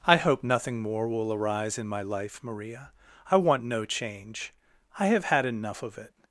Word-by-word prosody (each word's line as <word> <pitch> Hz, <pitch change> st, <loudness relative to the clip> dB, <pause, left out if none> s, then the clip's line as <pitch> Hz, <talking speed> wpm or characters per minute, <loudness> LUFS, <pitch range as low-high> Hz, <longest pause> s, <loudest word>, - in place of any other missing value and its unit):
"I 175 Hz, 0 st, +9 dB
hope 155 Hz, -6 st, +2 dB
nothing 125 Hz, -1 st, 0 dB
more 110 Hz, +1 st, -2 dB
will 110 Hz, -1 st, -2 dB
arise 105 Hz, +1 st, -1 dB
in 115 Hz, -3 st, -6 dB
my 100 Hz, -1 st, -4 dB
life, 100 Hz, +4 st, -6 dB
Maria. 115 Hz, +4 st, -10 dB, 0.4 s
I 190 Hz, -, +6 dB
want 155 Hz, -9 st, +5 dB
no 115 Hz, -2 st, -2 dB
change. 110 Hz, -1 st, -5 dB, 0.5 s
I 200 Hz, -, +1 dB
have 210 Hz, -3 st, +4 dB
had 135 Hz, -, +4 dB
enough 110 Hz, -5 st, -5 dB
of -, -, -9 dB
it." -, -, -16 dB
115 Hz, 190 wpm, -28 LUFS, 105-130 Hz, 0.5 s, I